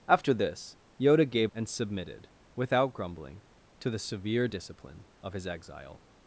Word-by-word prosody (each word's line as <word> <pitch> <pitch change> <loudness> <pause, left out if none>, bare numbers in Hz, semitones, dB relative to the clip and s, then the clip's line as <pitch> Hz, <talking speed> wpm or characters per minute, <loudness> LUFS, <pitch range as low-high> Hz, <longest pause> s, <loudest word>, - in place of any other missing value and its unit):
After - - +6
this - - -3 0.2
Yoda 145 +2 +7
gave 115 -3 +2
and 115 -1 -5
submitted 100 -7 -6 0.3
without 125 +1 +3
grumbling 85 -8 -10 0.4
to 130 - -2
the 110 - -4
severe 110 +4 -1
discipline 100 -7 -11 0.2
of - - -10
his 95 -2 -8
exile. 85 -2 -11
110 Hz, 145 wpm, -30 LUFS, 95-125 Hz, 0.4 s, Yoda